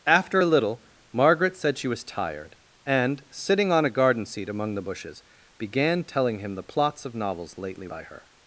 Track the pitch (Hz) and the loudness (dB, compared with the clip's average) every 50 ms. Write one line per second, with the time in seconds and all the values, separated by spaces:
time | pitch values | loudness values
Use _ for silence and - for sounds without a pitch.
0 | _ 147 156 185 - - - 190 185 170 160 143 113 101 113 - - - _ _ | _ 6 6 6 4 2 2 4 4 6 6 4 4 2 -4 -6 -12 -20 _ _
1 | _ _ - 117 135 156 170 156 180 185 185 - - 151 139 - - 127 117 - | _ _ 2 6 6 6 6 6 2 -2 -2 -2 -2 -2 -2 0 -2 -4 -4 -4
2 | - - - - 95 82 76 76 78 80 - _ _ _ _ _ _ 139 135 131 | -6 -10 -6 -4 -4 -4 -4 -8 -12 -16 -20 _ _ _ _ _ _ 0 0 2
3 | 123 127 143 143 - _ - - - - 202 196 208 190 175 160 156 135 101 131 | 2 0 -2 -4 -8 _ -14 -8 -2 0 0 2 2 2 2 2 2 2 2 4
4 | 131 131 123 117 104 - - 110 95 98 104 104 107 107 104 101 92 95 92 - | 4 4 4 2 -2 -6 -6 -8 -6 -6 -4 -4 -4 -2 -4 -4 -4 -6 -8 -8
5 | - 82 76 - _ _ - _ _ _ _ _ 113 101 101 135 143 160 175 180 | -10 -14 -14 -16 _ _ -20 _ _ _ _ _ -10 -4 -2 0 0 2 0 -2
6 | 165 - - 135 131 123 110 98 101 101 98 92 90 - - 151 147 147 - - | -4 -2 -2 0 0 0 0 -4 -6 -8 -8 -8 -10 -4 0 0 0 0 -2 -6
7 | - 135 117 113 107 98 92 85 85 80 - - 95 95 92 - 95 87 80 80 | -12 -10 -6 -4 -4 -4 -4 -4 -8 -12 -10 -10 -10 -10 -10 -10 -12 -12 -12 -12
8 | 78 - - - - _ _ _ _ | -14 -14 -18 -20 -20 _ _ _ _